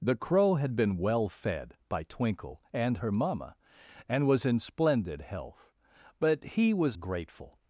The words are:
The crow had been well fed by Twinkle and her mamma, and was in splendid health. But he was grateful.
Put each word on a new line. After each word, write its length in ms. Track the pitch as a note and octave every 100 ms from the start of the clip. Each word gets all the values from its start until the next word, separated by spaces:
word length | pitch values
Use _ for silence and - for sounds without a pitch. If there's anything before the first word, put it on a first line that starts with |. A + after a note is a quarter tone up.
The 120 | A2+
crow 400 | B2 - F#3 G3+
had 200 | E3 C#3
been 220 | A#2 G#2 F#2
well 320 | G2 A#2 G#2
fed 460 | - G#2+ D#2+ B1+ - _
by 160 | F2
Twinkle 580 | D#2+ - A#2 G2 C#2+ - _
and 240 | B2 A#2+ G#2
her 160 | A2
mamma, 440 | G2+ D#3+ E3+ - - _ - - - -
and 180 | C3+ C#3
was 200 | C3+ C3
in 120 | A#2+
splendid 640 | - - D#3+ C3 F2 D2
health. 540 | - F#2+ B1+ - - _ _ _ - _
But 240 | D#3 D3+
he 280 | C3 - A3+
was 260 | G#3 D3+
grateful. 640 | G#2+ F2+ F2+ E2 - - _